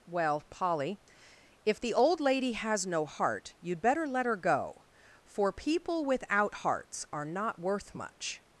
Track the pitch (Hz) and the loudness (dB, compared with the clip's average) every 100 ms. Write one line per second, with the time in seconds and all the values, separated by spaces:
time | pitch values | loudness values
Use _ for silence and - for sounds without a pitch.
0 | - 170 156 151 - - 185 160 139 202 | -4 0 2 0 -4 -4 0 0 -2 -4
1 | - - - - - _ 214 208 240 214 | -12 -20 -20 -20 -20 _ 0 0 0 4
2 | 277 349 277 262 254 208 220 208 185 165 | 6 6 2 2 0 -2 -2 -2 0 0
3 | 147 - 160 104 - - 170 175 226 302 | -2 0 0 0 -8 -12 -6 0 2 2
4 | 311 254 247 208 175 139 82 - - - | 0 -2 -2 0 2 2 0 -10 -20 -20
5 | - - - - 196 - 294 330 - 330 | -20 -20 -10 0 0 0 -2 -2 0 -2
6 | 277 254 - 202 208 - 170 101 - - | 0 -2 2 0 0 0 -2 -2 -4 -14
7 | - 151 147 180 220 - 175 202 - 131 | -8 -8 -6 -4 -6 -4 -2 -2 -4 -12
8 | 104 - - - _ _ | -12 -10 -10 -10 _ _